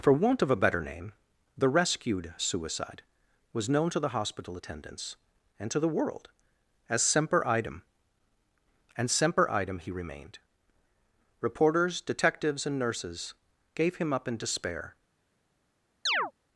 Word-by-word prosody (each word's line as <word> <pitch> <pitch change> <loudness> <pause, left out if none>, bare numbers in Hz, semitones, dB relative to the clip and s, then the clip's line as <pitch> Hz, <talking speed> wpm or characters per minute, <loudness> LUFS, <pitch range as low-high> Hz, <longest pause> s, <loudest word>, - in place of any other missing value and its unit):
For 140 - +8
want 240 - +3
of - - +3
a 130 - +5
better 85 - +3
name, 80 +7 -11 0.4
the 135 - +3
rescued 120 - +1
suicide 80 -5 -3 0.5
was 115 +1 -3
known 150 +4 +3
to 175 - 0
the 145 -3 -1
hospital 105 -6 -5
attendants, 90 - -10 0.4
and 110 +3 -8
to 150 - +1
the 165 - +2
world, 450 - -3 0.6
as - - +1
Semper 155 +3 +4
Idem. 115 -1 -1 1.1
And 120 +1 -2
Semper 170 +7 +4
Idem 95 -3 -2
he 80 - -12
remained. 85 -6 -10 1.0
Reporters, 170 +7 +3
detectives, 155 -4 0
and 140 -1 -2
nurses 100 -9 -4 0.4
gave 165 +3 +1
him 165 -6 -2
up 130 - -2
in 120 -3 -3
despair. - - -4
135 Hz, 130 wpm, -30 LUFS, 100-165 Hz, 1.1 s, For